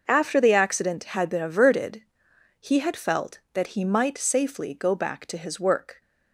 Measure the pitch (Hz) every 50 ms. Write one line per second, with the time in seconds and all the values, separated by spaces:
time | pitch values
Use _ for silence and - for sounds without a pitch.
0 | _ - 240 294 302 - - 277 247 233 208 196 190 190 - - 170 180 175 175
1 | - - - 190 180 165 180 170 160 160 160 196 247 277 233 - - - - 220
2 | _ _ _ _ _ _ _ _ _ _ _ _ - - 277 285 269 339 339 -
3 | - - 165 156 151 - - - _ _ _ 190 180 - - 214 185 185 196 220
4 | 247 285 277 - - - - 254 285 262 - - 160 135 143 - - 180 196 185
5 | 170 139 127 - - - - 170 160 156 156 - 175 190 180 - - - - -
6 | _ _ _ _ _ _